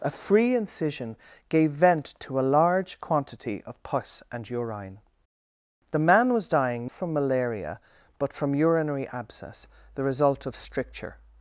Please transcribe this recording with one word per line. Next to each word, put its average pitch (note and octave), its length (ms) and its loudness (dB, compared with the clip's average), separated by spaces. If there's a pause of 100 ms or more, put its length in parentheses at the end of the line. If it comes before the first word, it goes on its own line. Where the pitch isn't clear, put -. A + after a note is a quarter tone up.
A - 80 -2
free A#3 460 2
incision D3 600 -4 (340)
gave D#3+ 220 4
vent D#3+ 480 4
to C3 200 -4
a - 20 2
large E3 580 2
quantity C3+ 640 -4
of - 180 -14
pus - 480 -4
and A#2 180 -10
urine. G#2+ 500 -8 (920)
The D#3 80 2
man G#3 340 4
was A3 140 0
dying B2 440 0
from E3+ 220 -6
malaria B2 680 0 (380)
but C#3 140 -2
from C#3 220 -2
urinary D3+ 540 0
abscess, - 580 -12 (280)
the C3+ 80 -4
result C3+ 440 2
of B2+ 100 -6
stricture. - 640 -6 (220)